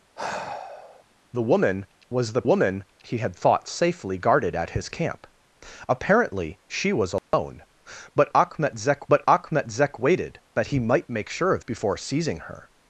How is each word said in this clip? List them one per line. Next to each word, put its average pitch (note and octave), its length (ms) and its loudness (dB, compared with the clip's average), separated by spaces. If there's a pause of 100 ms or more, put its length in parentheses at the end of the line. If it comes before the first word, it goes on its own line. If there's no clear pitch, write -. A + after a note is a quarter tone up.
(1300)
The A#2+ 140 -2
woman A2+ 400 2 (240)
was A#2+ 220 -2
the A#2 120 0
woman A2+ 400 2 (160)
he - 160 -6
had G#2+ 180 -4
thought - 320 2
safely E3+ 500 -2
guarded A2+ 380 2
at E2 140 -2
his - 180 -6
camp! - 400 -6 (600)
Apparently B2+ 800 0
she - 240 -2
was G2+ 180 0
alone, E2+ 520 -2 (520)
but - 180 4
Achmet D3+ 460 2
Zek C3+ 280 0
but D3 180 4
Achmet C#3+ 460 2
Zek C3+ 260 0
waited A2+ 440 0 (140)
that A#2 200 0
he C3 60 2
might B2 280 2
make A2 200 -6
sure E3+ 260 0
of F2 100 -4
before G#2+ 320 -2
seizing C3 440 -4
her. - 300 -16 (200)